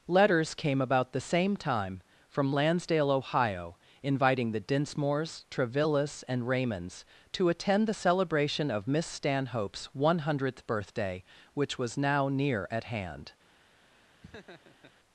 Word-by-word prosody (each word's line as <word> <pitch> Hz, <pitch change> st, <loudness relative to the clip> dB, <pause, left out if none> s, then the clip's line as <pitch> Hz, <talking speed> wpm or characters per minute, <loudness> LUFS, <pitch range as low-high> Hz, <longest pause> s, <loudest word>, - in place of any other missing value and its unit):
Letters 175 Hz, -3 st, +5 dB
came 135 Hz, -4 st, 0 dB
about 130 Hz, 0 st, +1 dB
the 135 Hz, -, -2 dB
same 180 Hz, +8 st, +1 dB
time 100 Hz, -, -3 dB, 0.3 s
from 140 Hz, -2 st, 0 dB
Lansdale, 155 Hz, 0 st, +2 dB
Ohio, 100 Hz, -10 st, 0 dB, 0.2 s
inviting 130 Hz, -3 st, +2 dB
the 110 Hz, -, -2 dB
Dinsmores, 145 Hz, +5 st, -2 dB
Travillas, 145 Hz, +3 st, 0 dB
and 125 Hz, -1 st, -3 dB
Raymonds 115 Hz, -9 st, -2 dB, 0.3 s
to 185 Hz, -3 st, +3 dB
attend 195 Hz, +5 st, +2 dB
the 220 Hz, -4 st, -3 dB
celebration 160 Hz, -5 st, +2 dB
of 105 Hz, -2 st, -4 dB
Miss 155 Hz, +5 st, +1 dB
Stanhope's 130 Hz, -, -3 dB
one 155 Hz, +5 st, +3 dB
hundredth 140 Hz, -5 st, -3 dB
birthday, 100 Hz, -4 st, -4 dB, 0.3 s
which 140 Hz, -1 st, -2 dB
was 125 Hz, +1 st, -4 dB
now 140 Hz, -1 st, +2 dB
near 135 Hz, -5 st, 0 dB
at 115 Hz, 0 st, -3 dB
hand. 105 Hz, -7 st, -8 dB
140 Hz, 125 wpm, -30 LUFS, 120-155 Hz, 0.3 s, Letters